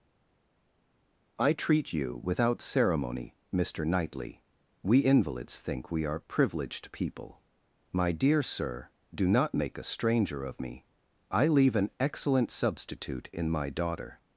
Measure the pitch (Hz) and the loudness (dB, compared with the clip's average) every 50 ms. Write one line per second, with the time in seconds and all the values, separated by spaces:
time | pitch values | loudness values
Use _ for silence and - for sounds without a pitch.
0 | _ _ _ _ _ _ _ _ _ _ _ _ _ _ _ _ _ _ _ _ | _ _ _ _ _ _ _ _ _ _ _ _ _ _ _ _ _ _ _ _
1 | _ _ _ _ _ _ _ - 120 139 156 - - - 156 156 - - - 76 | _ _ _ _ _ _ _ 0 0 2 2 0 2 2 2 2 2 -2 -2 -2
2 | 69 62 64 62 - 87 87 - 120 117 120 - - - - 135 120 98 85 76 | -2 -2 -6 -4 -2 -2 0 2 2 2 2 -2 -4 -2 2 2 4 4 4 2
3 | 67 60 62 64 60 57 _ _ _ _ - 90 87 - - - 78 80 90 90 | 0 -2 -4 -6 -8 -10 _ _ _ _ 0 0 0 0 -2 -2 0 0 2 0
4 | 85 - - 67 60 57 57 _ _ _ _ _ _ _ _ _ - 92 117 135 | 0 -2 -4 -8 -8 -8 -10 _ _ _ _ _ _ _ _ _ 0 4 4 4
5 | 127 131 139 131 90 78 64 62 60 - - - - - 73 65 - - 85 80 | 6 6 6 6 4 2 -2 -6 -8 -8 -10 -8 -6 -4 -6 -6 -4 -4 -2 -2
6 | 78 73 76 78 _ - - - 139 107 85 78 69 64 - - - - - - | 0 -2 -4 -4 _ -6 0 0 0 2 0 -4 -6 -6 -8 -12 -12 -16 -6 -4
7 | 92 78 - - 53 52 - _ _ _ _ _ _ _ _ _ _ _ - 92 | -4 -4 -4 -10 -14 -14 -16 _ _ _ _ _ _ _ _ _ _ _ -2 0
8 | 90 90 85 80 131 139 156 156 139 - - - 80 67 60 62 60 - _ _ | 0 0 0 2 2 2 2 2 0 -2 -4 -4 -4 -4 -6 -8 -12 -16 _ _
9 | _ _ - 80 95 90 101 123 147 151 - 78 76 65 _ 69 65 - - - | _ _ -2 0 2 4 4 4 2 2 0 -2 -2 -2 _ -8 -8 -8 -6 -2
10 | - 113 117 120 104 80 76 69 67 65 62 - 64 60 60 64 _ _ _ _ | 0 2 2 2 2 0 -2 -6 -6 -6 -6 -8 -8 -8 -8 -12 _ _ _ _
11 | _ _ _ _ _ _ 92 101 135 165 156 143 135 135 107 107 95 107 _ _ | _ _ _ _ _ _ 0 2 2 4 6 6 4 6 4 4 0 0 _ _
12 | 127 143 - - - 147 135 131 120 - - - - 110 85 - - - - - | -2 -2 -2 -2 0 2 2 2 2 0 -2 0 0 0 0 -2 -10 -10 -10 -10
13 | - - 67 64 - - - 87 85 80 82 78 73 69 67 85 87 85 82 - | -6 -6 -6 -6 -6 -8 -4 -2 0 0 0 0 -2 -2 -2 -2 -2 -2 -2 -4
14 | 60 58 - _ _ _ _ | -8 -12 -12 _ _ _ _